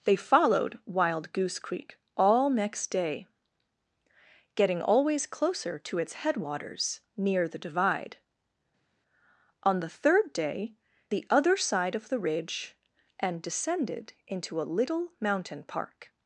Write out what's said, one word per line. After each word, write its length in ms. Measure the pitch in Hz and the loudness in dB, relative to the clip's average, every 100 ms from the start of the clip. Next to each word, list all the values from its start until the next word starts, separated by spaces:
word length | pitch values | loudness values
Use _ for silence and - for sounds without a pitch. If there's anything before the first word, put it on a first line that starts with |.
They 120 | - | 4
followed 640 | 196 - 285 302 175 - - - | 2 6 6 6 4 0 -6 -4
Wild 440 | 185 170 165 156 | 0 2 0 -4
Goose 280 | - 185 - | -2 -2 -4
Creek 380 | - 180 - - _ - | -8 -8 -8 -20 _ 2
all 320 | 196 233 277 | 6 6 4
next 380 | 247 208 - - | 0 -2 -4 -4
day, 400 | 190 170 143 - _ _ _ _ _ _ _ _ _ _ - _ | -2 -2 -4 -10 _ _ _ _ _ _ _ _ _ _ -20 _
getting 260 | - 196 175 | 2 2 2
always 460 | - 226 294 294 - | 2 4 4 0 -4
closer 500 | - 311 359 175 151 | -2 -2 -2 -8 -8
to 220 | - 180 | -6 -4
its 160 | 165 | -4
headwaters 880 | - 302 294 147 147 - - - - _ - | -4 -4 -2 -4 -6 -8 -6 -6 -6 _ -4
near 320 | 196 185 165 | 0 2 0
the 80 | 160 | -4
divide. 580 | 170 156 190 160 - - _ _ _ _ _ _ _ _ _ _ _ _ _ _ | -6 0 0 0 -8 -18 _ _ _ _ _ _ _ _ _ _ _ _ _ _
On 160 | 196 190 | 0 2
the 100 | 170 | -4
third 420 | - 285 370 339 | 0 4 4 2
day 400 | - 151 147 220 - _ _ _ | -2 -2 -4 -8 -12 _ _ _
the 180 | 202 - | -4 4
other 260 | 262 311 392 | 4 4 2
side 400 | - 196 180 214 | 0 0 0 -4
of 140 | - | -4
the 80 | 254 | -4
ridge 580 | 175 160 165 - - _ _ _ _ - | -2 -2 -4 -10 -10 _ _ _ _ -4
and 220 | 185 170 | -4 -4
descended 720 | 170 - - 359 240 - 214 _ _ | -6 -6 -4 -2 -2 -6 -12 _ _
into 320 | 190 - 160 | -8 -6 -4
a 80 | 147 | -2
little 400 | 175 262 330 349 _ | 0 0 -2 -6 _
mountain 420 | 208 202 - 147 | -2 -2 -4 -12
park. 500 | - - - _ - _ | -8 -8 -8 _ -20 _